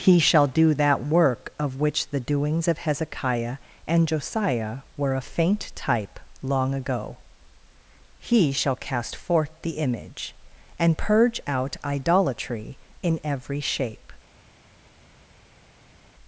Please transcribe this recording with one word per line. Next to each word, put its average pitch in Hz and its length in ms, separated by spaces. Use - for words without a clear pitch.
He 180 160
shall 156 300
do 160 260
that 143 320
work 147 540
of 135 200
which 151 300
the 143 100
doings 147 480
of 165 120
Hezekiah 127 760
and 165 220
Josiah 139 720
were 139 160
a 131 80
faint 175 540
type 113 440
long 135 320
ago. 123 460
He 190 320
shall 139 240
cast - 400
forth 160 360
the 170 120
image, 117 640
and 165 180
purge 220 500
out 135 380
idolatry 139 920
in 165 200
every 143 380
shape. - 540